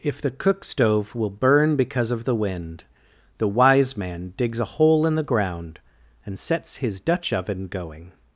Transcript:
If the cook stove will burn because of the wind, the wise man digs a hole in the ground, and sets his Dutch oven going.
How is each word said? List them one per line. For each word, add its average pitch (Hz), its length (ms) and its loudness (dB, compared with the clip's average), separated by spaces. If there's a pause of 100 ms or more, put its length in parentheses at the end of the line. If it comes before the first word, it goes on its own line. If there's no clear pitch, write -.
If 143 160 -2
the 135 120 -2
cook 190 320 -2
stove 107 500 2
will 113 160 -2
burn 143 460 4
because 127 340 0
of 117 160 -4
the 131 80 2
wind, 90 520 -4 (520)
the 110 100 0
wise 127 480 4
man 90 400 -6
digs 117 240 -2
a 113 60 0
hole 156 400 2
in 160 100 2
the 156 80 -2
ground, 90 560 -2 (460)
and 98 140 -8
sets - 380 -4
his 101 220 -4
Dutch 180 320 -2
oven 95 360 -4
going. 85 440 -10 (240)